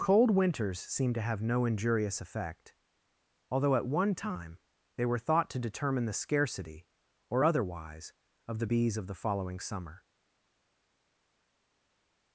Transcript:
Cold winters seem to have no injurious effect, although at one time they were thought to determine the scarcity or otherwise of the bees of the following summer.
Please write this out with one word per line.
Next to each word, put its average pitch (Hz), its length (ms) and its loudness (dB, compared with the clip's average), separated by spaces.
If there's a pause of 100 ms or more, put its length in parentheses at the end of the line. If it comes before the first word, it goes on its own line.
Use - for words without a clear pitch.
Cold 220 300 6
winters 175 480 2
seem - 340 -2
to 113 80 0
have 107 220 -2
no 120 200 2
injurious 110 580 0
effect, 87 520 -8 (760)
although 135 240 2
at 120 100 0
one 175 300 0
time 87 420 -8 (400)
they 120 80 0
were 120 140 0
thought 160 280 0
to - 120 -6
determine 123 480 -2
the 104 120 -4
scarcity 95 680 -2 (420)
or 131 160 2
otherwise 87 680 -2 (340)
of 110 120 -4
the 117 60 0
bees 117 360 2
of 92 80 -6
the 95 80 -6
following 95 440 -2
summer. 90 440 -10 (2250)